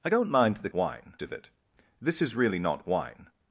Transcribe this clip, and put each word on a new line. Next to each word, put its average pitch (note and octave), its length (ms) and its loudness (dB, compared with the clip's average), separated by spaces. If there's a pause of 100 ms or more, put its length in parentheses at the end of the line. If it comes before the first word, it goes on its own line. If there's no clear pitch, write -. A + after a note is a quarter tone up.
I F3 60 -4
don't A3+ 220 2
mind A2+ 260 4
the G2 160 -6
wine F2 460 -4
of D2 100 -8
it. - 200 -12 (500)
This E3 220 0
is A#2+ 120 -2
really A2 240 2
not E2 280 -2
wine. D2+ 400 -4 (240)